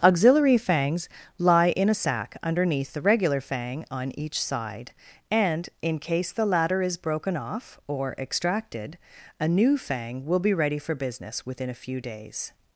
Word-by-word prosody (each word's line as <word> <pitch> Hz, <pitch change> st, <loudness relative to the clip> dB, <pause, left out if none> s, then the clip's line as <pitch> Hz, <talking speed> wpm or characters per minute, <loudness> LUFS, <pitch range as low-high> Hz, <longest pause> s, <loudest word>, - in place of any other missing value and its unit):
Auxiliary 245 Hz, -, +8 dB
fangs 170 Hz, -5 st, 0 dB, 0.3 s
lie 175 Hz, -1 st, +6 dB
in 195 Hz, +1 st, +3 dB
a 215 Hz, -, +5 dB
sac 205 Hz, -, -2 dB
underneath 165 Hz, -5 st, 0 dB
the 150 Hz, -, -5 dB
regular 190 Hz, -8 st, +4 dB
fang 130 Hz, +2 st, -6 dB
on 130 Hz, 0 st, -4 dB
each 150 Hz, +1 st, -3 dB
side, 115 Hz, -2 st, -5 dB, 0.4 s
and, 180 Hz, -6 st, +1 dB
in 160 Hz, -1 st, -1 dB
case 170 Hz, +3 st, -2 dB
the 225 Hz, -, 0 dB
latter 185 Hz, -1 st, +2 dB
is 180 Hz, -1 st, -1 dB
broken 165 Hz, +2 st, -2 dB
off 220 Hz, -, -8 dB
or 135 Hz, -2 st, -3 dB
extracted, 175 Hz, -, -3 dB, 0.4 s
a 155 Hz, -, 0 dB
new 220 Hz, -, +4 dB
fang 130 Hz, -, -6 dB
will 180 Hz, +4 st, +2 dB
be 200 Hz, +2 st, +2 dB
ready 150 Hz, -3 st, +1 dB
for 160 Hz, +2 st, -4 dB
business 125 Hz, -4 st, -6 dB
within 130 Hz, 0 st, -6 dB
a 125 Hz, -, -10 dB
few 130 Hz, 0 st, -6 dB
days. 110 Hz, -3 st, -8 dB
160 Hz, 165 wpm, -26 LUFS, 135-185 Hz, 0.4 s, Auxiliary